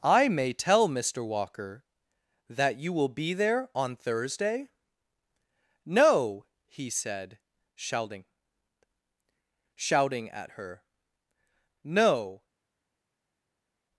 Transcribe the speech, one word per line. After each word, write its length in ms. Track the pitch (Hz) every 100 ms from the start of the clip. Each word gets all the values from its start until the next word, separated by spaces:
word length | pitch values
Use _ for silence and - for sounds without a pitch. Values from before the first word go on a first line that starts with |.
"I 280 | 143 214 277
may 220 | 160 131
tell 360 | 123 175 208 208
Mister 360 | 127 - 131
Walker 640 | 113 107 98 - 98 110 _ _ _ _ _ _ _
that 280 | 120 139 120
you 140 | 160
will 160 | 170 135
be 280 | 120 160
there 340 | 180 208 247 262
on 200 | 131 131
Thursday?" 760 | 123 - 113 127 - 208 240 277 _ _ _ _ _ _ _ _ _ _ _
"No," 640 | - 196 311 202 117 101 _ _
he 240 | _ - 127
said, 480 | - 117 98 95 107 _ _ _
shouting 500 | - - 120 110 101 - _ _ _ _ _ _ _ _ _ _ _ _ _ _
shouting 560 | - - 151 139 127 110
at 220 | 104 87
her. 300 | - 95 90 _ _ _ _ _ _ _ _ _ _
"No. 580 | 143 185 220 131 98 95 _ _ _ _ _ _ _ _ _ _ _ _ _ _ _